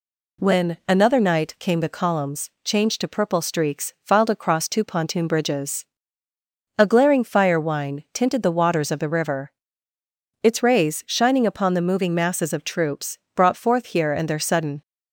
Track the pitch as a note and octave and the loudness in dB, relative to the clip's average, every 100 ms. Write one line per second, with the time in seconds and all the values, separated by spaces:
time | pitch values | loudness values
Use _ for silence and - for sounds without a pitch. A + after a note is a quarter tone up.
0 | _ _ _ _ G3 F#3 F3 E3 - F#3 | _ _ _ _ 0 2 0 -4 0 4
1 | G#3+ C4+ G3 E3 D#3 - - E3+ D#3 - | 4 4 2 0 -2 -6 -4 -2 -2 -4
2 | F3 E3 C#3+ - - _ - G#3 G#3+ - | -2 -2 -4 -8 -12 _ -4 0 0 -2
3 | E3+ - G#3 F3 - - D3+ C#3+ - _ | -6 -4 -2 -2 -2 -2 -2 -2 -10 _
4 | - G3+ A3+ G#3 - D#3+ - - G#3 F3 | 0 2 2 0 -2 -2 -2 -4 -2 -4
5 | D#3 F3+ E3 D#3+ D3+ C#3+ C#3 - - _ | -4 -2 0 -2 -2 -6 -6 -10 -12 _
6 | _ _ _ _ _ _ _ - G#3 A3+ | _ _ _ _ _ _ _ 0 4 6
7 | C#4+ C#4 A3+ G3+ F#3+ E3 D#3 D3+ C#3+ C#3+ | 6 4 2 2 2 2 0 -4 -4 -8
8 | _ - B3+ C4 F#3 E3+ E3+ E3+ D3 D3+ | _ -2 -2 0 0 2 2 2 -2 -4
9 | D#3 E3 D#3 C3+ C#3 _ _ _ _ _ | -2 -2 -2 -6 -8 _ _ _ _ _
10 | _ _ _ _ A3 A3 A#3+ B3 D#3 - | _ _ _ _ 0 2 2 2 2 -2
11 | - - A#3+ C4+ A3 - F#3+ F3 F3 F#3+ | -8 0 2 2 0 0 0 0 0 0
12 | F3+ E3+ E3+ F3+ D#3+ D#3 - - D#3 C#3 | 0 0 -2 -2 -4 -4 -6 -4 -4 -4
13 | - - _ - F3+ - A#3 B3 - F3 | -10 -12 _ 2 2 2 -2 -2 -2 -2
14 | D3+ D3 D#3+ D#3 - E3+ D#3 C#3+ _ _ | 0 -2 -2 -4 -2 -2 -2 -8 _ _
15 | _ | _